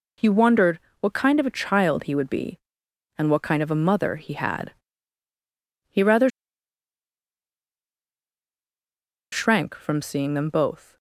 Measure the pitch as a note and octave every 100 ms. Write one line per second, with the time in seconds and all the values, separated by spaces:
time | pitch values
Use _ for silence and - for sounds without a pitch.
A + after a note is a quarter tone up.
0 | _ _ A3 G3+ A#3 A3+ F3+ E3 _ _
1 | G3+ - C4+ D4 C4+ - - G3 F3+ D3
2 | - C#3+ C3+ - - - _ _ _ _
3 | _ - D3+ D3+ - D3+ D3+ D#3 E3 G3+
4 | - D3+ - D3 A#2 E2+ - _ _ _
5 | _ _ _ _ _ _ _ _ _ G#3
6 | G3 A3 C4 _ _ _ _ _ _ _
7 | _ _ _ _ _ _ _ _ _ _
8 | _ _ _ _ _ _ _ _ _ _
9 | _ _ _ - - A3 C#3+ - - D3+
10 | - C#3+ C#3 D3 D3+ D#3+ C#3 - _ _